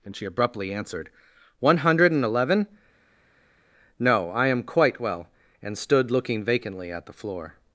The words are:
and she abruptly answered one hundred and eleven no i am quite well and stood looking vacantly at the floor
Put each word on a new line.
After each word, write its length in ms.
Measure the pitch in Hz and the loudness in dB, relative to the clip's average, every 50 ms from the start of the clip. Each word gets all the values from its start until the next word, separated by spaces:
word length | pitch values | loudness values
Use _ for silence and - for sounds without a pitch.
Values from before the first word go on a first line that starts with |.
| _ | _
and 100 | 101 95 | -16 -12
she 100 | - 107 | -10 -10
abruptly 480 | 95 87 - 120 120 - 104 98 95 98 | -6 -2 0 0 0 -2 -6 -8 -6 -6
answered 360 | 104 104 - - 82 - - _ _ _ _ _ _ _ _ _ _ | -6 -8 -8 -10 -10 -10 -12 _ _ _ _ _ _ _ _ _ _
one 180 | 123 139 170 | 2 2 2
hundred 340 | 160 135 165 160 165 175 175 | 4 2 2 4 4 4 4
and 120 | 160 147 127 | 4 2 0
eleven 440 | 107 113 120 127 135 185 208 208 208 - _ _ _ _ _ _ _ _ _ _ _ _ _ _ _ _ _ _ _ _ _ _ _ _ | 0 0 0 0 2 0 0 0 -4 -8 _ _ _ _ _ _ _ _ _ _ _ _ _ _ _ _ _ _ _ _ _ _ _ _
no 320 | _ 120 127 120 104 87 85 | _ 2 4 4 4 2 -2
i 180 | 92 117 127 | -2 0 0
am 160 | 135 127 123 - | 2 0 0 -4
quite 360 | - - 165 156 131 - - | -2 2 4 4 4 2 0
well 300 | 120 107 87 87 87 _ _ _ _ _ _ _ | -4 -4 -4 -4 -8 _ _ _ _ _ _ _
and 160 | - 104 104 | -10 -10 -10
stood 340 | - - - 143 135 127 117 | -10 0 2 4 4 4 2
looking 320 | 120 127 - - 117 107 104 | 0 -2 0 0 -4 -4 0
vacantly 480 | 117 120 123 - 107 98 92 90 87 | -2 -2 -2 -2 -6 -10 -8 -10 -10
at 140 | 87 87 - | -10 -10 -12
the 80 | - - | -14 -18
floor 420 | - - 104 95 87 80 82 - _ _ _ | -12 -10 -8 -8 -8 -10 -12 -16 _ _ _